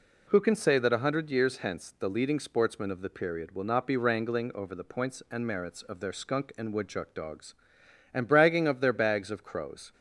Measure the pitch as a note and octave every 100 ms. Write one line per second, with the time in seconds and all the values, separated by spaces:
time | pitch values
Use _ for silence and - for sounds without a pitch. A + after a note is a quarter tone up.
0 | _ _ _ G3+ G3+ G#3+ - C3+ A#2+ A#2
1 | C#3 D#3 D#3 C3 C3 B2+ G#2 E2 - _
2 | G2 G#2 C3+ D3 - A#2+ A2+ - G2+ F2+
3 | F#2 - F#2 E2+ D#2+ F#2+ G2+ A#2+ B2 C3
4 | A#2+ A2+ A2+ A#2 A#2+ G2+ F#2+ F2+ F2 -
5 | C3 - - A#2 A#2 F#2+ F2 - - F2+
6 | G2 - - C3 C#3 - A2 G#2 G2 G2
7 | E2 - D#2+ D2+ - _ _ _ - _
8 | _ B2+ A2+ D3 E3 E3 D#3 B2+ C3 A2+
9 | A2 G#2 G2 G#2 - F2 C#2+ - - _